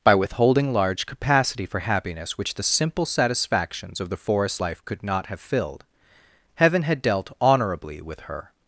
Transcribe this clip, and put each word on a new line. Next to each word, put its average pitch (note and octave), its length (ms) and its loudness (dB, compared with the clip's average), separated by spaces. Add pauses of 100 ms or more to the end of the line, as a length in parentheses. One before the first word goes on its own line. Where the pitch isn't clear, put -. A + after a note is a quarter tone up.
By G#2 120 8
withholding B2+ 580 2
large F#2+ 320 0
capacity C3 600 0
for F#2+ 140 -6
happiness F2+ 580 -4
which - 180 -6
the B2+ 80 -8
simple D#3+ 420 0
satisfactions G#2 960 -2
of F#2 100 -6
the F2+ 80 -4
forest G2+ 440 0
life F2 260 -4
could - 180 -8
not F#2+ 240 -2
have F#2+ 140 -10
filled, F2 440 -4 (680)
Heaven E3 280 4
had D3 180 0
dealt G2 300 0 (100)
honorably F#2+ 600 2
with D#2 200 -10
her. - 300 -10 (160)